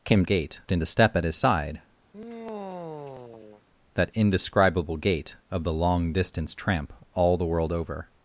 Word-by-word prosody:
Kim 105 -5 +4
gait 90 -4 -1
into 85 -3 +1
step 100 +5 +4
at 85 - +1
his 80 -1 -1
side, - - +2 2.1
that - - +1
indescribable 95 -5 +2
gait 75 - -2 0.2
of 90 -4 -4
the 85 - -1
long 85 0 0
distance 90 -3 -2
tramp - - -3 0.2
all 90 0 +3
the 90 - -2
world 85 0 -1
over. 85 -2 -7
85 Hz, 140 wpm, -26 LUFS, 80-95 Hz, 2.1 s, Kim